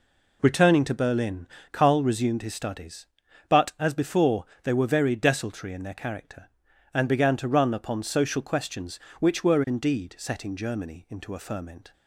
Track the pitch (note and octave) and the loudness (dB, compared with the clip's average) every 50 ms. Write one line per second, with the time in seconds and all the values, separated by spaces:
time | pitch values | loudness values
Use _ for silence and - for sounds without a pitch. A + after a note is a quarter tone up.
0 | _ _ _ _ _ _ _ _ - C3+ C#3 - F3+ F3 E3+ D3+ C3+ - B2 - | _ _ _ _ _ _ _ _ 2 2 6 6 6 6 8 6 4 0 -2 0
1 | B2+ B2 B2 A#2+ A#2 G#2+ F#2+ F2+ F2 _ - - - _ - - D3+ C#3+ D3 D3+ | 0 0 2 0 -2 -2 -4 -8 -12 _ -20 -20 -20 _ 0 4 6 6 6 4
2 | C#3+ B2+ A2+ G#2+ B2 A#2+ A2+ A2+ A2 A2 - - - G#2+ F#2+ - F2 D#2+ - - | 2 0 0 2 0 0 0 -2 -4 -8 -10 -8 -8 -10 -10 -10 -14 -16 -18 -20
3 | - _ _ _ _ _ _ - _ _ D#3+ D3 - - _ - D3+ D#3+ C#3+ D#3 | -20 _ _ _ _ _ _ -20 _ _ 4 4 4 2 _ -4 -2 -2 0 -2
4 | C#3+ - - F#3 E3+ C#3 A2+ G2+ - _ - _ _ C3+ B2 B2+ C3 A#2 D3 D3+ | -4 0 2 4 4 4 2 0 -4 _ -20 _ _ -2 0 0 2 2 2 2
5 | D3 C3 B2 A2 A2 C#3+ C3+ - - G#2 - - - G2 F#2 F#2 F#2 G2 G2+ - | 2 2 0 2 2 2 2 2 -6 -10 -10 -10 -10 -10 -8 -8 -8 -10 -10 -8
6 | - B2 G#2+ G2 _ _ - - - _ _ _ _ _ _ _ _ _ - C3+ | -8 -8 -8 -8 _ _ -20 -20 -20 _ _ _ _ _ _ _ _ _ -2 -2
7 | C3 B2+ C3+ A#2+ C#3 C#3 C3+ A#2+ C3+ B2 C3 D3 C#3 B2 A2+ G#2 - - A#2 A2 | 0 2 2 2 4 2 2 0 -2 0 2 2 2 2 0 -4 -4 -6 -6 -6
8 | G#2+ - - D3 C#3+ C3+ - C#3 - - - C#3+ - - - G2+ F2+ F2 - - | -6 -2 0 0 0 0 -2 -6 -4 -2 -4 -4 -4 -6 -10 -10 -10 -12 -12 -16
9 | - - - - D#3 F3 F3+ - - F3 E3 D3+ C3+ C3 B2 A#2 - D3 C#3+ A2 | -20 -20 -6 0 0 0 0 2 2 2 4 4 2 0 -2 -2 0 -2 -2 -2
10 | F2+ E2+ - - - - A#2+ - - G2+ F#2+ F2+ G#2+ A#2 A#2+ G#2+ F2+ E2 D#2+ F2 | -6 -10 -14 -14 -8 -8 -8 -6 -6 -8 -8 -6 -6 -6 -4 -6 -6 -8 -12 -16
11 | - _ G#2+ G2 - - G2 F2 - - A2+ F#2+ F2 E2+ E2 F2+ - - _ _ | -16 _ -14 -14 -10 -10 -12 -12 -8 -8 -8 -8 -8 -12 -16 -18 -20 -20 _ _
12 | _ | _